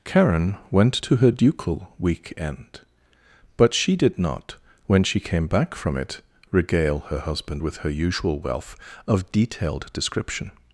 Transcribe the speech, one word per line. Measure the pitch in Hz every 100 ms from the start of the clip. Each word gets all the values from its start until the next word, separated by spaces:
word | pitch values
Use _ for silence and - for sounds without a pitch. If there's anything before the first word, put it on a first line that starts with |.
Karen | - 185 175 82 87 98 -
went | 95 113 -
to | - 131
her | 123
ducal | 120 120 - - 76 92 -
week | 90 80 - -
end; | 78 65 60 - _ _ _ _ _ _ _ -
but | 117
she | - - 180
did | 139 -
not, | 85 64 - - _ _ -
when | 95
she | 95 101
came | - 87 82
back | 95 160 -
from | - 67
it, | 65 - _ _ _
regale | 92 78 85 78 73 -
her | 71
husband | 80 76 - 73
with | 78 -
her | 78
usual | 73 87 - 90 73
wealth | 69 64 - - - - -
of | 101 95
detailed | 104 113 - 80 73 -
description. | - - - - - - - _